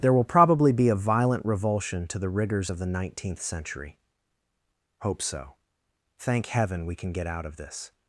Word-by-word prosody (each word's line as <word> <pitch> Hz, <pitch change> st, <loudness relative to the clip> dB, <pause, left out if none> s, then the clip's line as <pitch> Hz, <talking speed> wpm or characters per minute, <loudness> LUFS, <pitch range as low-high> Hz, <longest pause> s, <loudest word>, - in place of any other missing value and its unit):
There 130 Hz, 0 st, +5 dB
will 125 Hz, -1 st, +6 dB
probably 155 Hz, 0 st, +7 dB
be 125 Hz, 0 st, +4 dB
a 110 Hz, -, +4 dB
violent 110 Hz, +4 st, +1 dB
revulsion 105 Hz, -4 st, -2 dB
to 95 Hz, -, -6 dB
the 95 Hz, -1 st, -4 dB
rigors 100 Hz, -1 st, -2 dB
of 90 Hz, -, -6 dB
the 95 Hz, -, -6 dB
nineteenth 90 Hz, 0 st, -6 dB
century." 75 Hz, -2 st, -8 dB, 1.0 s
"Hope -, -, -4 dB
so. -, -, -5 dB, 0.6 s
Thank 120 Hz, -3 st, -1 dB
Heaven 95 Hz, -8 st, -2 dB
we 85 Hz, 0 st, -7 dB
can 90 Hz, 0 st, -8 dB
get 90 Hz, -1 st, -5 dB
out 85 Hz, 0 st, -6 dB
of 75 Hz, 0 st, -13 dB
this." -, -, -11 dB
100 Hz, 180 wpm, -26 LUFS, 90-115 Hz, 1.0 s, probably